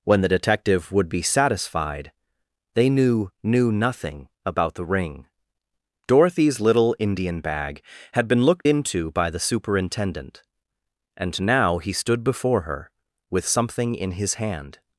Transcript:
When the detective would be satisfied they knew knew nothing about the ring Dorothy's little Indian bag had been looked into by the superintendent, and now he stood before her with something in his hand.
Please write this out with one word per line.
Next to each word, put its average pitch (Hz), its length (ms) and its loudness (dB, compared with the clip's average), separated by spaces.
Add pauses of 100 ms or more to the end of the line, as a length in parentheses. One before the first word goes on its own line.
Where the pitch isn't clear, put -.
When 101 180 4
the 95 80 2
detective 95 640 0
would 95 160 2
be 85 140 -4
satisfied 82 880 -2 (640)
they 123 160 2
knew 123 400 2 (140)
knew 120 280 2
nothing 104 560 -4 (180)
about 85 320 -2
the 87 100 -8
ring 80 420 -2 (800)
Dorothy's 151 540 4
little 113 380 4
Indian 92 420 -2
bag 76 420 -6 (300)
had 117 160 0
been 120 160 4
looked 165 240 2
into 117 460 0
by 85 180 0
the 85 80 -8
superintendent, 95 1040 -4 (760)
and 90 240 -6
now 98 380 2
he 92 140 -6
stood 117 300 -2
before 123 400 0
her 71 280 -10 (400)
with 92 160 -2
something 120 480 -2
in 92 180 -4
his 95 220 -4
hand. 80 460 -8 (180)